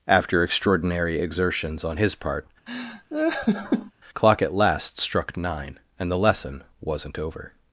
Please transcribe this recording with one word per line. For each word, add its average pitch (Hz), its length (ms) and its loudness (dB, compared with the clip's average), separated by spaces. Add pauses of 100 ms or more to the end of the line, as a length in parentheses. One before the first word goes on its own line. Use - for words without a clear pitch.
After 92 360 4
extraordinary 85 760 2
exertions 82 640 -2
on 80 160 -4
his 104 180 2
part, 76 320 -6 (1700)
clock - 280 4
at 78 100 -2
last 95 460 2
struck - 380 -2
nine, 78 420 -6 (200)
and 90 120 -2
the 90 60 0
lesson 71 460 2 (180)
wasn't 76 360 -6
over. - 360 -8 (200)